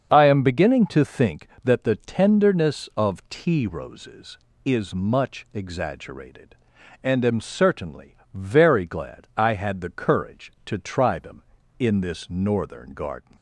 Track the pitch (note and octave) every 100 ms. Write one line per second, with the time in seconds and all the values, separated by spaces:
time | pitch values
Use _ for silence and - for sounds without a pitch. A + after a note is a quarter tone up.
0 | _ D3 D3 C#3+ C3 B2 G3+ C4 G#3+ D3+
1 | C#3 - A2+ D2+ - - B2+ A#2+ B2 G#2
2 | - - G3 G#3 G3+ F#3 D#3 - - -
3 | G#2+ F2 _ - - E3 G#2+ D#2 B1+ -
4 | A#2+ - - - _ _ C3+ A#2+ G2 F#2
5 | G2+ B2+ C3 - - A2 F#2 E2+ D#2+ C2
6 | - C2+ C2 B1 - _ _ _ - -
7 | C3 C3 A#2+ A2+ - - F#3 - F2 C2
8 | C#2+ _ _ F#2 G2 C3 E3 A#2+ F2 E2+
9 | B1+ - _ - A2 G#2 G2+ F#2+ F2 -
10 | - B2 - - - _ - G#2 - -
11 | B2 F2+ - - _ _ _ _ A#2+ G2+
12 | F2+ E2 - F2+ G2 G#2 D#2+ B1 B1+ C2+
13 | D2 B1+ _ _